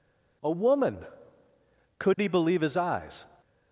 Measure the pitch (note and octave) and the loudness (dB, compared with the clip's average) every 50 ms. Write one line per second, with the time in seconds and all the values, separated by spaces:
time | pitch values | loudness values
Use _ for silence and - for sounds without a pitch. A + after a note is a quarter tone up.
0 | _ _ _ _ _ _ _ _ - D3+ E3 E3+ G#3 B3 C#4 C#4+ B3+ D3+ G#2 F2 | _ _ _ _ _ _ _ _ -4 -4 -2 2 2 2 4 4 2 -2 -2 -6
1 | D#2+ - - - - - _ _ _ _ _ _ _ _ _ _ _ _ _ _ | -14 -18 -20 -20 -20 -20 _ _ _ _ _ _ _ _ _ _ _ _ _ _
2 | - G3 F#3+ - G#3 G3 E3 F3+ E3 E3 F3+ F3 D#3 D3+ D3+ F3+ F3 F3 C#3 F#2 | 0 0 2 2 0 0 2 2 2 2 2 2 0 0 0 -2 -2 0 -2 -4
3 | D#2+ D2 - - - - - _ _ _ _ _ _ _ | -6 -10 -16 -16 -18 -20 -20 _ _ _ _ _ _ _